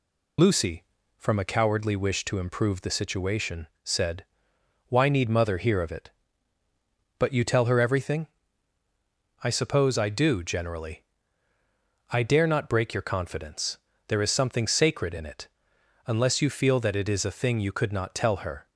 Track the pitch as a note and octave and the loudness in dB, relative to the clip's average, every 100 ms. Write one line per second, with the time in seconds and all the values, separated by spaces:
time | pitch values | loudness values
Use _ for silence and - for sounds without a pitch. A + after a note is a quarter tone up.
0 | _ _ _ - F#3+ - F#2+ D#2+ _ _ | _ _ _ 4 4 6 -2 -6 _ _
1 | _ _ - G#2+ F#2+ A#2 A2 G#2+ G#2+ G2+ | _ _ 0 0 0 2 2 2 0 0
2 | G2 F#2 - G2+ F2+ - G#2+ F#2+ F#2+ - | 0 -2 -4 -4 -4 -2 -2 0 -4 -4
3 | G#2 G2 F#2 G#2+ - E2+ E2 _ - - | -4 -4 -2 -2 -4 -8 -12 _ -6 -2
4 | F2 F2 - _ _ _ _ _ _ B2 | -2 -4 -14 _ _ _ _ _ _ 2
5 | C#3 C#3 A#2+ A2+ A2 F#2 G#2 G2 E2 D#2+ | 4 2 2 2 2 2 0 0 -2 -8
6 | - _ _ _ _ _ _ _ _ _ | -12 _ _ _ _ _ _ _ _ _
7 | _ _ - B2+ A#2 B2+ A#2+ B2 A#2+ C3+ | _ _ 0 0 2 2 4 2 4 0
8 | C3+ D3+ D#3 _ _ _ _ _ _ _ | 0 -4 -4 _ _ _ _ _ _ _
9 | _ _ _ _ B2 - A#2+ C#3+ C3+ A#2+ | _ _ _ _ -4 -2 0 2 2 2
10 | G#2+ G#2+ D#3 G#2 E2+ F2+ E2+ E2 D#2+ D#2 | -2 0 0 0 -2 -6 -4 -8 -10 -14
11 | _ _ _ _ _ _ _ _ _ _ | _ _ _ _ _ _ _ _ _ _
12 | _ B2 A#2 C#3+ E3 D3+ - A2+ A#2 G2+ | _ -2 2 4 4 0 2 0 0 -4
13 | - F#2+ F2 E2 D#2 - - - _ _ | -4 -4 -4 -8 -10 -8 -8 -8 _ _
14 | - G#2+ G#2 - B2+ B2 A2+ - D#3+ - | -4 0 0 0 0 0 0 2 2 2
15 | F2+ E2 D#2 - - _ _ _ _ _ | -6 -6 -10 -14 -20 _ _ _ _ _
16 | - A2+ B2+ - C#3+ - C3+ C3 A2 G2 | -4 0 2 2 -2 2 2 2 2 0
17 | G2 G2+ G2+ - B2+ A#2 G2 - G#2+ G2 | 0 0 -2 -2 -2 0 -2 -2 -2 -2
18 | F#2 - A#2 G2 E2+ C#2+ _ | -6 -2 0 0 -6 -10 _